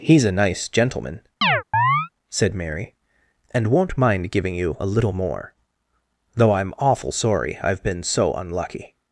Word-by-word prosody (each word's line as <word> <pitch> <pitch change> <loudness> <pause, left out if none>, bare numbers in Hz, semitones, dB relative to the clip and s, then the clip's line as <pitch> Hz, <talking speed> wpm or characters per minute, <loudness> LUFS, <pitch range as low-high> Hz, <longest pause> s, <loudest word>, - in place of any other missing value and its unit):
"He's 160 -5 +7
a 105 - +2
nice 95 -1 0
gentleman," 120 +3 -1 1.1
said - - +1
Mary, 85 -4 -7 0.6
"and 115 -2 0
won't 180 +3 +2
mind 105 -9 +2
giving 95 -2 -2
you 90 0 -3
a - - -6
little 105 +1 0
more. 95 -1 -5 0.8
Though 115 -3 +5
I'm 95 -1 -1
awful - - +1
sorry - - -1
I've 95 0 -2
been 90 -4 -4
so - - +1
unlucky." 90 -1 -8
100 Hz, 145 wpm, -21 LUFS, 90-115 Hz, 1.1 s, He's